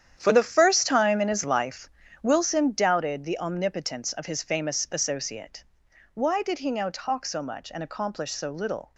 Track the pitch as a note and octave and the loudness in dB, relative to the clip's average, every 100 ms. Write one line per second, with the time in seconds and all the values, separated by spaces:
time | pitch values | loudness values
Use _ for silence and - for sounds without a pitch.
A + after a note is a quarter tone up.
0 | _ _ - A3+ A3+ - F4 F#4+ - C4 | _ _ 4 6 6 6 6 6 2 4
1 | G#3+ G#3 G#3 G#3+ C#3+ B2 B2 - - - | 4 4 0 0 2 2 0 -8 -20 -20
2 | - - A3+ D#4 E4+ D#4 D4 G#3 G3 F3 | -20 -6 2 4 4 2 2 4 4 4
3 | D#3 C#3+ D3 F3+ E3+ F3 G3 F#3 - B2+ | 0 -4 -4 -4 -2 -2 -2 -2 -6 -6
4 | A#2 - D#3 D3+ - D#3+ D3+ C#3+ - - | -8 -8 -6 -8 -2 -2 -2 -4 -4 -4
5 | - C#3 - A2 G2 - _ _ _ _ | -2 -4 -6 -10 -14 -20 _ _ _ _
6 | - - C#4+ F#4+ G4+ D#4+ C4+ A3+ F#3+ - | -16 -4 -2 0 -2 -4 -2 -2 -4 -4
7 | - C4 - D#3+ C#3 A2 - E3 D#3+ - | -4 -4 -4 -6 -6 -10 -10 -10 -8 -6
8 | G#3 G3+ D3+ - D3 D3+ G#3+ C3 - | -6 -4 -8 -6 -8 -6 -6 -6 -8